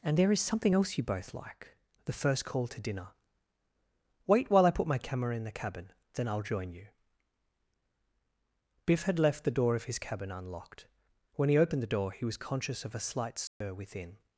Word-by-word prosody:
"And 150 -1 +1
there 185 +3 +6
is 205 -2 +4
something 220 -3 +3
else 190 0 +3
you - - 0
both 95 -4 -5
like, - - -14 0.3
the - - -4
first 140 -1 +1
call 125 -3 -2
to 115 - -11
dinner. 95 -4 -7 1.2
Wait 210 +7 +5
while 195 -2 +9
I 175 - +8
put 165 - -2
my 145 -3 +2
camera 120 0 -3
in 115 - -5
the 110 - -7
cabin; 95 -4 -8 0.2
then 125 -1 -3
I'll 105 0 -2
join 100 -4 -4
you." 90 +4 -16 2.0
Biff 170 0 +4
had 190 -2 0
left 150 -1 +3
the - - 0
door 120 -2 +4
of 115 0 -4
his 125 -3 -4
cabin 100 -2 -7
unlocked. 90 -2 -12 0.5
When 145 0 +1
he 145 - +6
opened 155 -5 +4
the 115 - -2
door, 95 -2 -2
he 120 - -7
was 115 - -3
conscious 135 -1 -5
of 110 - -9
a 115 - -6
slight - - -4
stir 100 -2 -6
within. 100 -1 -12
120 Hz, 200 wpm, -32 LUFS, 100-150 Hz, 2.0 s, while